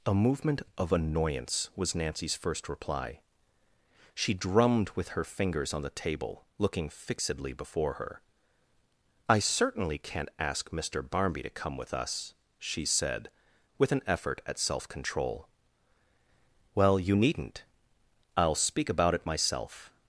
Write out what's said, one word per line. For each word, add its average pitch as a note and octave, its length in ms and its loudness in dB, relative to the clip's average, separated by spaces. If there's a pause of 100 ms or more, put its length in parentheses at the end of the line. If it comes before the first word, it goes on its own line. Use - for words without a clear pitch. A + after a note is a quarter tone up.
A G2+ 120 4
movement C3+ 480 2 (160)
of F2+ 120 0
annoyance D#2 840 0
was F#2 180 -2
Nancy's D#2+ 420 -2
first - 320 -4
reply. C2+ 520 -6 (960)
She - 180 0
drummed G#2+ 640 4
with F2+ 140 -4
her D#2+ 140 -4
fingers D#2 520 -2
on D2+ 80 -4
the C#2 80 -6
table, C#2+ 540 -8 (120)
looking F#2+ 320 -2
fixedly C#2 640 -6
before C#2+ 400 -2
her. - 300 -10 (1040)
'I A2 120 8
certainly F#2+ 580 0
can't - 400 -6
ask D2 340 -4
Mister D#2 300 -4
Barmby E2+ 400 -2
to - 80 -8
come - 260 -6
with B1+ 160 -8
us,' - 420 -6 (240)
she - 280 -6
said, B1 420 0 (500)
with C#3 140 4
an C#3 140 2
effort - 400 -2
at - 120 -6
self - 300 -2
control. - 600 -4 (1200)
'Well, G2 240 8
you F#2+ 160 4
needn't. G2+ 500 2 (720)
I'll D#2+ 180 6
speak - 320 0
about F2 260 4
it - 120 -2
myself. - 680 -4 (160)